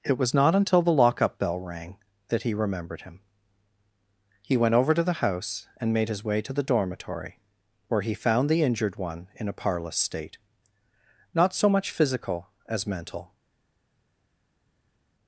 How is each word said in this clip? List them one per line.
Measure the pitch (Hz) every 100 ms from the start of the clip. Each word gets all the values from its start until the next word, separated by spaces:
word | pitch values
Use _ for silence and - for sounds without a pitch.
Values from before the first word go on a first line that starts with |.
It | - 127
was | 123
not | 143 143
until | 190 196 180
the | 170
lock | 156 120 120
up | 107 _
bell | 95 90
rang | 92 87 82 92 _ _ _
that | 113
he | 123
remembered | 104 104 92 85 85
him. | - 85 _ _ _ _ _ _ _ _ _ _ _ _
He | - 127
went | 117
over | 117 135
to | 160
the | 170
house | 170 110 92 - - - _
and | 113
made | 113 110
his | 101
way | 107 107
to | 107
the | 135
dormitory, | 135 120 95 85 - 85 85 - _ _ _ _ _
where | 110
he | 104
found | 104 123 113 143
the | 160
injured | 143 113 107
one | 104 87 82 92
in | - 104
a |
parlous | - 104 90 85 -
state, | - 82 78 - _ _ _ _ _ _ _ _ _
not | 165 185
so | - 208
much | 196 -
physical | - 143 127 - 87 - _ -
as | 110 104
mental. | 90 85 85 85 _ _ _ _ _ _ _ _ _ _ _ _ _ _ _ _ _ _ _